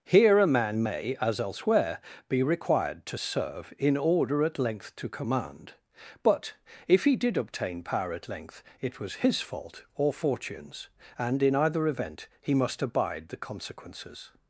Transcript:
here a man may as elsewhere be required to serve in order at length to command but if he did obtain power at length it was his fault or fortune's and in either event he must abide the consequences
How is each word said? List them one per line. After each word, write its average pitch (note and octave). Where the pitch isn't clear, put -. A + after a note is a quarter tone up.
here G#3
a G3+
man A2+
may G#2+
as A2+
elsewhere G#2+
be C3
required B2+
to -
serve E2
in C#3
order D3
at D#3+
length A2+
to B2
command A2
but -
if F#3
he C#4+
did F#3+
obtain F#2
power F#2
at E2+
length E2
it B2+
was G2
his -
fault -
or C#3+
fortune's -
and B2+
in C#3
either D#3
event A#2+
he C#3+
must C3
abide F2
the -
consequences -